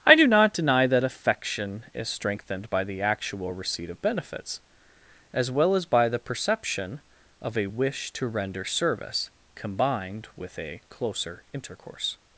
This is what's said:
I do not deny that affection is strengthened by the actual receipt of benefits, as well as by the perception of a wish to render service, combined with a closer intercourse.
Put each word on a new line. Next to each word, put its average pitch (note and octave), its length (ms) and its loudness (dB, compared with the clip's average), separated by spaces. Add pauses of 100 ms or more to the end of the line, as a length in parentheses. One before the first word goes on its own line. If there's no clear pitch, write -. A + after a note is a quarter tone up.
I D4+ 100 12
do D#4 100 8
not G#3+ 280 6
deny C3 340 4
that B2+ 160 4
affection G#2+ 800 -2 (100)
is A2+ 160 -6
strengthened G2+ 600 -6
by F#2+ 140 0
the F#2+ 180 -6
actual G2 520 -2
receipt F2+ 360 -8
of F2 120 -10
benefits, - 580 -6 (760)
as B2+ 180 0
well D#3+ 240 2
as F#3 100 -2
by A#2+ 240 4
the A#2 100 -2
perception A#2+ 800 -4 (400)
of A2+ 160 -4
a G#2 100 0
wish B2+ 480 -4
to C3 140 -4
render G2 360 -4
service, - 680 -4 (240)
combined G#2+ 840 -4
with F2+ 200 -10
a D#2+ 320 -8
closer F#2+ 540 -6 (100)
intercourse. - 640 -10 (220)